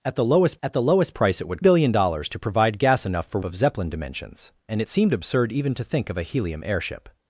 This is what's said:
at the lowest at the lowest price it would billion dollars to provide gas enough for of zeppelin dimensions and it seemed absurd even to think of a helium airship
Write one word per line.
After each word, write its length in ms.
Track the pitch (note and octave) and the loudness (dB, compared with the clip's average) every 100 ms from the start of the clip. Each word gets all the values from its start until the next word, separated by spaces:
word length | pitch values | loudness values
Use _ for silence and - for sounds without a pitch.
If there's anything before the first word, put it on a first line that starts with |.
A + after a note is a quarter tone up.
at 120 | C3+ | -4
the 100 | C3 | -2
lowest 320 | A#2 E3 F3 - | 2 4 2 0
at 120 | C3+ | -4
the 100 | C3+ | -2
lowest 300 | B2 F#3 F2+ | 2 2 0
price 300 | - G#2 F#2 | 2 2 2
it 60 | D#2+ | -4
would 120 | F2 | 2
billion 340 | F#3 F3 C#3+ | 4 6 4
dollars 360 | G#2+ F#2 D#2 D#2 | 4 2 0 -6
to 80 | F#2 | -6
provide 400 | A2+ G#2 A2 G#2 | -2 2 2 2
gas 260 | C3 C3 | 2 4
enough 220 | G2+ F2 - | 2 -2 -2
for 140 | G2+ | -4
of 120 | F#2 F2+ | -4 0
zeppelin 340 | C#3 - E2+ | -2 0 -6
dimensions 640 | D#2+ C#2 - G1+ - - _ - | -6 -8 -10 -12 -14 -16 _ -8
and 140 | A2 | -4
it 80 | A2 | 0
seemed 260 | - G#3+ | 2 2
absurd 380 | A2 - C3 A#2 | 0 0 0 0
even 220 | B2+ C#3+ B2 | -2 -2 -4
to 80 | |
think 260 | A#2 D3 G2+ | -4 -4 -2
of 80 | F2+ | -6
a 60 | |
helium 400 | E2+ C3+ F2+ D#2 | -4 -4 -2 -6
airship 460 | F#2 F#2+ - - - _ | -4 -4 -4 -10 -16 _